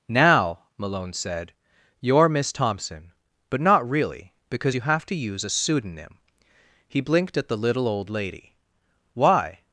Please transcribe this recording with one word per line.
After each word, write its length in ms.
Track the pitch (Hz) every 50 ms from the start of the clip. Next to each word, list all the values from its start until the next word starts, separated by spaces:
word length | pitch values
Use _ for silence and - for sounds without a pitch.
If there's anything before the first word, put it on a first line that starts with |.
| _
"Now," 560 | - 113 123 151 175 165 127 95 85 82 _ _ _ _ -
Malone 340 | 101 98 98 - 92 90 90
said, 400 | - - 98 87 85 85 - _ _ _ _ _ _ _ _ _ _
"you're 280 | - 123 131 147 165
Miss 240 | 165 156 143 139 -
Thompson, 640 | - - 135 113 104 95 - - 82 78 82 85 _ _ _ _ _ _ _ _
but 100 | - 131
not 260 | 156 185 208 170 120
really, 460 | 120 135 151 131 87 67 - - - _ _ _ _
because 260 | - 120 - 139 131
you 60 | 127
have 240 | 110 147 156 165 -
to 80 | - 202
use 280 | 165 123 104 98 95 -
a 60 | 101
pseudonym." 720 | - - - - 156 143 107 92 82 78 78 - - _ _ _ _ _ _ _ _ _ _ _ _ _ _
He 140 | _ - 139
blinked 360 | 131 135 156 170 185 180 -
at 120 | 151 131 -
the 80 | 117
little 280 | 104 110 120 113 127 127
old 240 | 117 104 101 98 98
lady. 440 | 110 107 101 92 80 - _ _ _ _ _ _ _ _ _ _ _ _ _ _ _
"Why?" 460 | 120 135 170 190 147 85 78 - _ _ _